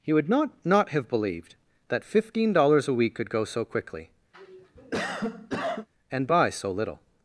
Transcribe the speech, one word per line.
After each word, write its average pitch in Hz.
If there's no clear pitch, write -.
He 156
would 151
not 269
not 190
have 143
believed 101
that 120
fifteen 220
dollars 147
a 139
week 117
could 113
go 110
so 110
quickly, -
and 131
buy 156
so 98
little. 92